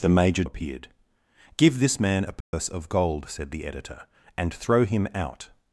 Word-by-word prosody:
The - - +3
major 90 +1 +5
appeared. 70 -6 -9 0.7
"Give 155 -4 +7
this 135 0 +3
man 95 -2 +2
a 100 - -4
purse 80 -1 -5
of 85 -4 -9
gold," 85 -7 0
said 70 -2 -9
the 80 -2 -8
editor, - - -11 0.3
"and 85 -3 -2
throw 120 +6 +3
him 105 -3 0
out." 90 -10 -7
90 Hz, 180 wpm, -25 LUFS, 80-105 Hz, 0.7 s, Give